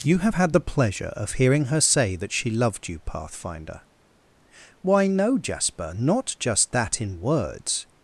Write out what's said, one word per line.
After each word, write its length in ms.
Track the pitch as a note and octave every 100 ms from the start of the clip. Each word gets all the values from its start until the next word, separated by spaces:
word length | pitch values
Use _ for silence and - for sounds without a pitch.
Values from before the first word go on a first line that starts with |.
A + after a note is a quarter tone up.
"You 160 | C#3 F3
have 160 | G#3
had 220 | F3 F3+
the 80 | D#3+
pleasure 520 | - - A#2 - - -
of 160 | G#2+
hearing 340 | - B2+ C#3+ C3
her 140 | D#3
say 360 | - D#3 G#2+ F2+
that 160 | G2+
she 180 | - A#2+
loved 380 | A2 A#2+ - -
you, 100 | E2
Pathfinder?" 800 | - D#2+ D#2 - F2+ E2 D#2 - _ _ _ _ _ _ _ - - _
"Why, 240 | F#3 G3 G3
no, 300 | F#3+ G#3 C4
Jasper, 560 | - E2+ - - E2 F#2
not 400 | C3 A#3 - -
just 340 | B2+ G#2 -
that 280 | B2 A2 -
in 200 | G#2 F2+
words. 680 | A#2+ D#3 D#2 - - - - _